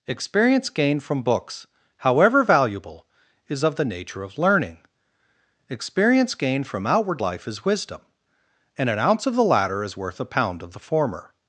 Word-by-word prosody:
Experience 250 +5 +1
gained 145 -2 0
from 145 -1 -3
books, 120 -2 -3 0.3
however 210 - +5
valuable, 135 - +1 0.4
is 145 -1 -6
of 160 -1 +2
the 155 -1 -1
nature 95 -3 -8
of 100 +7 -13
learning; 175 - +2 0.9
experience 245 +5 +2
gained 135 -1 -2
from 105 -5 -7
outward 200 - +1
life - - -5
is 110 - -10
wisdom; 200 0 -2 0.8
and - - -1
an - - 0
ounce 215 +3 +2
of 260 -3 -1
the 245 - +4
latter 100 - +1
is 100 -2 -10
worth 95 -2 -8
a - - -6
pound 95 -10 -2
of 85 0 -15
the - - -16
former. 155 -6 -3
145 Hz, 165 wpm, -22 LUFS, -, 0.9 s, however